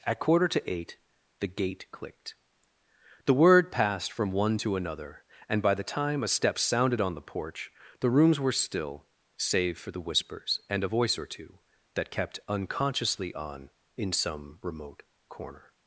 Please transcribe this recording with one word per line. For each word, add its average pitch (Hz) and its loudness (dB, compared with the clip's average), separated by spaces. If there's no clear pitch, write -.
At 113 -2
quarter 170 4
to - -2
eight 87 -6
the 101 -2
gate 95 -4
clicked. - -14
The 139 4
word 175 8
passed 104 0
from 101 0
one 104 2
to 104 -2
another, 78 -6
and 107 0
by 101 4
the 101 -2
time 147 -2
a 107 -2
step - 0
sounded 123 2
on 92 0
the 76 -10
porch - -10
the 123 2
rooms 147 6
were 131 0
still, 73 -4
save 90 0
for - -12
the 87 -6
whispers, - -4
and 98 0
a 95 -2
voice 113 0
or 73 -8
two - -16
that - -4
kept - -4
unconsciously 104 -2
on 71 -10
in 98 -4
some 73 -6
remote 78 -10
corner. - -14